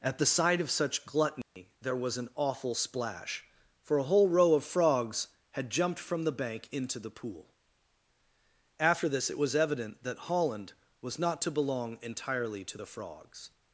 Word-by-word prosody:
At 130 0 -2
the 150 - +2
sight 175 +3 +6
of 160 -7 -2
such 150 -3 +1
gluttony, 130 -11 -2
there 130 0 -2
was 125 -1 -2
an 120 -1 -6
awful 135 -3 -2
splash, 115 -5 -3 0.4
for 150 - +2
a 140 - +1
whole 200 +7 +6
row 175 -2 +7
of 145 - +1
frogs 145 -8 +2 0.2
had 135 -2 -6
jumped 175 +7 +1
from 170 -2 -4
the 155 - +1
bank 120 -5 -6
into 130 -2 -3
the 110 -1 -10
pool. - - -12 1.3
After 170 +2 +4
this, 135 -4 0
it - - -7
was 145 -1 +1
evident 150 -8 0
that 125 -1 -5
Holland 155 - -2 0.3
was 125 +3 -7
not 170 -3 0
to 170 - -1
belong 130 -6 -2
entirely 115 -3 -4
to - - -8
the - - -11
frogs." - - -13
135 Hz, 175 wpm, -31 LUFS, 120-160 Hz, 1.3 s, row